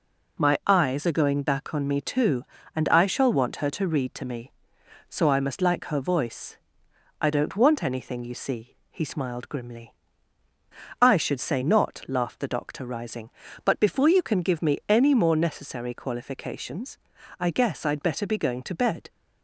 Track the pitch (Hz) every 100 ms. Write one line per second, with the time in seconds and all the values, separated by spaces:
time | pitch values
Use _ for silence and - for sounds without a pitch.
0 | _ _ _ - 147 147 - 190 139 139
1 | 175 156 143 143 143 139 - 151 139 143
2 | - - 226 127 - - - - 156 165
3 | 190 - 262 156 127 - 143 - 190 156
4 | 127 - 127 120 117 _ _ _ _ -
5 | _ - 156 139 135 - 180 175 - 147
6 | 143 175 120 - - - _ _ _ _
7 | _ _ 151 147 147 196 262 311 156 127
8 | - 123 120 123 - 120 117 _ _ -
9 | 156 - 127 123 - 139 120 117 117 _
10 | _ _ _ _ _ _ _ - - -
11 | 247 202 - 135 - 135 139 208 - -
12 | - 131 120 - 127 127 - - 123 120
13 | 117 117 110 _ - - - - 208 -
14 | 294 370 - 190 175 170 156 - - 214
15 | 285 262 170 156 165 - 151 127 123 123
16 | - 120 - 131 123 131 - 147 254 -
17 | _ _ - - 180 - 240 147 151 147
18 | 165 - 185 143 135 123 - 170 247 170
19 | - _ _ _